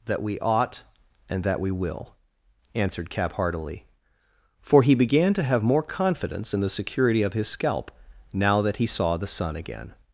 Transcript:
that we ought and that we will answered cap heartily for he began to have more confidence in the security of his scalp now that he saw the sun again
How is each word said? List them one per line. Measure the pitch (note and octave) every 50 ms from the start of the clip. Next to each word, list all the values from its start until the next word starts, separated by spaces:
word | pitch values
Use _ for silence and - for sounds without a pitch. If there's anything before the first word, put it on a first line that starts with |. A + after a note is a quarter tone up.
| _
that | - G#2 -
we | G#2 G#2+ G2+ -
ought | - A2+ A2 A2 B2+ B2 - - - _ _ _ _ _ _ _ _ -
and | F#2 F#2 F2+
that | G2 F2+ -
we | F#2 G2
will | F#2+ F#2 F#2 E2 - - - - _ _ _ _ _ _ _ _ _ _ _ _ _
answered | A#2+ G2+ F2+ - - E2+ E2
cap | - - F2+ E2+ -
heartily | - F#2 F2 E2+ E2 D#2 D2 D2+ - - _ _ _ _ _ _ _ _ _ _ _ _ _ _ _
for | _ - D3+ C#3+ B2
he | C#3 C#3
began | A#2+ B2+ A#2 C3+ D3+ F3 G3 G3+
to | G3+ D#3
have | B2+ C3 A#2 G#2+
more | A2+ C3 C#3+ -
confidence | - - - F#3+ F#3+ F3 - - - - F#2+ G2 - -
in | G2
the | G2 F#2+
security | - - G2 - - - C3 A#2+ A2 A2
of | G#2 G2 G2
his | A2 G#2+
scalp | - - - - D3 G#2+ C2+ - - - - - - - - - -
now | - G2 G2+ G2+ G2+ G#2
that | G#2 G#2 G2
he | - A#2
saw | A2 - - F#2+ E2+ E2+
the | E2+ G2
sun | - - - F#2+ D#2+ D2+
again | D#2+ - - A#1+ G#1 A1+ G2 - _ _ _